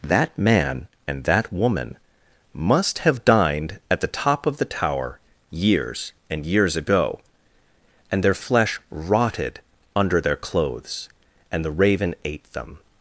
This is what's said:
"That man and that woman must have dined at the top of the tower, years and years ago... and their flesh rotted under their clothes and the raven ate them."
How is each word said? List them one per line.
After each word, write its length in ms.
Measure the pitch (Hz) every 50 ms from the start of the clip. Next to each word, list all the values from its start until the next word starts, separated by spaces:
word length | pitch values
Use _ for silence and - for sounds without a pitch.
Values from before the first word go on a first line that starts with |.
| -
"That 320 | 76 90 107 156 - _
man 520 | - 98 110 113 95 71 67 65 64 - - _ _ _ -
and 160 | 71 69 65
that 280 | - 82 107 113 -
woman 460 | - 90 107 123 104 76 64 58 64 _ _ _ _ _ _ _ _ _ _ _
must 460 | _ 64 78 92 127 170 196 - - -
have 260 | - 165 135 120 -
dined 560 | 123 113 110 92 76 73 76 78 82 95 - _ _
at 100 | 92 -
the 60 | -
top 400 | - - - - 143 143 - -
of 120 | 151 139 -
the 60 | -
tower, 540 | - - - - 80 71 67 64 64 64 _ _ _ _ _ _ _
years 640 | 80 82 92 107 101 78 60 60 60 - - - _ _ _ _
and 140 | 80 80 73
years 320 | 80 92 104 101 90 76
ago... 420 | - 80 - 98 92 76 50 50 - _ _ _ _ _ _ _ _ _ _ _ _ _ _ _ _ _ _
and 120 | 101 98
their 120 | 90 98
flesh 460 | 92 - - - 123 117 110 101 - - _ _
rotted 720 | - 73 80 87 104 113 120 113 - - 73 62 - - _ _ _ _ _ _ _
under 260 | 101 101 92 90 85
their 160 | 76 73 73
clothes 720 | - - - - 90 78 69 62 - - - - - - - _ _ _ _ _ _ _ _
and 140 | - 85 80
the 60 | 78
raven 440 | 76 82 98 101 101 92 101 87 82 _ _
ate 280 | 76 76 71 _ _
them." 260 | - - 60 64 80 78 _ _ _ _